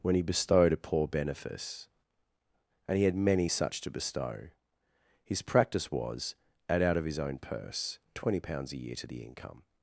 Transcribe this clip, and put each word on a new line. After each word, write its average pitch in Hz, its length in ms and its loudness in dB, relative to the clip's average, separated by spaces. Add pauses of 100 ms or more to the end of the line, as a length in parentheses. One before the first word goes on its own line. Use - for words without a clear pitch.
When 92 140 2
he 92 60 4
bestowed 87 520 6
a 76 40 0
poor 78 300 0
benefice, - 800 -6 (1000)
and 95 100 2
he 98 60 6
had 92 120 4
many 95 340 4
such - 340 -2
to 69 100 -8
bestow, 60 580 -6 (760)
his - 160 -4
practice - 500 2
was 58 440 -4 (340)
add 87 120 4
out 87 160 4
of 80 80 0
his 78 140 -2
own 69 200 -4
purse - 600 -8 (140)
twenty 101 260 0
pounds 69 340 -6
a 69 40 -8
year 60 180 -8
to 60 120 -10
the 60 160 -10
income. 58 400 -16 (200)